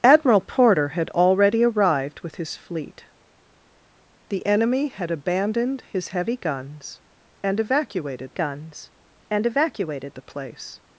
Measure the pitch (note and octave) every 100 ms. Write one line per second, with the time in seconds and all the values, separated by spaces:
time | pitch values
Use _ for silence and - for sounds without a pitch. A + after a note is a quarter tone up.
0 | A#3+ D4+ C4+ G#3 - - B3 E3 C#3+ E3+
1 | E3 - F3+ F#3+ G3+ A3+ A#3+ G#3+ F#3+ C#3+
2 | C#3 - D#3+ - D#3+ - - E3+ C#3+ -
3 | - _ _ _ _ _ _ _ _ _
4 | _ _ _ G3 - G#3 A3+ C4 C#4+ -
5 | F#3 D#3+ F3 F#3 G3+ A3+ B3 C4+ - F#3+
6 | - F3+ F3+ B3 E3 C3+ C3+ D3 - -
7 | _ _ _ _ G3 G3+ G#3+ C#4 D4+ F#3
8 | C#3+ B2+ C3 - D3+ C#3+ D#3+ - - _
9 | _ _ _ G#3 A3+ A3+ D#4 - D#3+ C#3+
10 | C#3 - - C#3+ C3 C#3 - - _